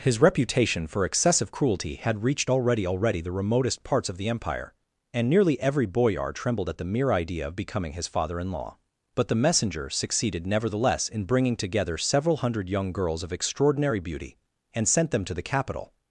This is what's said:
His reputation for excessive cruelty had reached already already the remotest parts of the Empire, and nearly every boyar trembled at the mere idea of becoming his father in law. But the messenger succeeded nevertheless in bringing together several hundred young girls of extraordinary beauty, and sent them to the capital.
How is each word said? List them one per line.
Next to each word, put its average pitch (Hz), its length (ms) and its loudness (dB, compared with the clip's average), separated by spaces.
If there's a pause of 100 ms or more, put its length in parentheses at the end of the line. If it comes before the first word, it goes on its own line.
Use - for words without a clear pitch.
His 120 180 2
reputation 120 680 4
for 98 180 0
excessive - 460 2
cruelty 101 420 0
had 104 300 -2
reached 139 260 0
already 120 380 2
already 95 340 0
the 87 100 -4
remotest 107 520 0
parts - 260 0
of 92 80 -8
the 101 120 -2
Empire, 78 440 -4 (400)
and 120 160 0
nearly 170 300 6
every 139 260 2
boyar 90 480 2
trembled 101 360 -2
at 82 100 -6
the 90 120 -4
mere 127 200 2
idea 82 360 0
of 82 80 -8
becoming 92 380 -4
his 85 140 -6
father 85 320 -2
in 90 100 -4
law. 65 280 -8 (360)
But 123 140 0
the 123 80 2
messenger 107 560 0
succeeded 90 560 -2
nevertheless 107 600 0
in 107 180 -4
bringing 127 300 2
together 92 440 -2
several 151 380 0
hundred 113 300 -2
young 98 240 -2
girls 82 300 -2
of 85 100 -8
extraordinary 139 680 0
beauty, 76 380 -8 (360)
and 113 140 0
sent 165 240 2
them 104 120 0
to 90 120 -6
the 90 80 -6
capital. - 500 -4 (180)